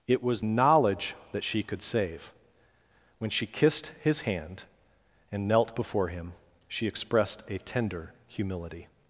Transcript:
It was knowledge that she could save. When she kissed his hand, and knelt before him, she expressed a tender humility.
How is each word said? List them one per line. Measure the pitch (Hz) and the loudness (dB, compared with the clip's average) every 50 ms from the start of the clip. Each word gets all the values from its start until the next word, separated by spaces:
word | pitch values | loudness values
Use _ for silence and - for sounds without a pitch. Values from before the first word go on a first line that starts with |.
| _ | _
It | - 123 120 120 | 2 2 2 4
was | 123 120 101 107 | 0 0 0 0
knowledge | 107 110 117 127 143 160 156 127 104 98 90 - - - - - - | 0 2 4 6 8 8 8 6 4 2 0 -4 -8 -8 -12 -14 -8
that | - 104 - | -6 -6 -4
she | - - 110 98 | -2 -2 -2 -2
could | - - 90 | -4 -8 -8
save. | - - - 117 101 85 82 76 - - _ _ _ _ _ _ _ _ _ _ _ _ _ _ _ _ _ | -6 -2 0 0 0 0 -4 -12 -14 -18 _ _ _ _ _ _ _ _ _ _ _ _ _ _ _ _ _
When | _ 113 107 | _ -6 -4
she | - - 113 | -2 -4 -4
kissed | - - - 151 156 - - - - - - | -4 2 4 4 4 4 0 -8 -8 -16 -2
his | - 156 151 - | 0 0 0 0
hand, | - 117 98 85 78 80 95 - - _ _ _ _ _ _ _ _ _ _ _ _ _ | -2 -2 -2 -2 -6 -10 -14 -16 -16 _ _ _ _ _ _ _ _ _ _ _ _ _
and | 104 101 101 101 | -6 -4 0 4
knelt | 110 113 117 - - | 4 4 4 4 -2
before | - 110 - - 104 92 85 | -6 -6 -2 0 0 0 0
him, | 87 87 85 87 90 - _ _ _ _ _ _ | -4 -8 -10 -12 -14 -16 _ _ _ _ _ _
she | - - 113 | -6 -4 -4
expressed | 104 - - - - - 113 101 - - - - - | -2 -2 -4 -4 2 2 2 2 2 -2 -8 -8 -8
a | 101 92 | -8 -8
tender | - - - 127 117 101 92 85 80 - - _ _ _ | -8 -4 -2 -2 -2 -2 -4 -8 -10 -12 -18 _ _ _
humility. | - - 101 95 95 87 85 82 82 85 82 _ _ _ _ | -6 -4 -4 -4 -4 -6 -8 -10 -12 -14 -16 _ _ _ _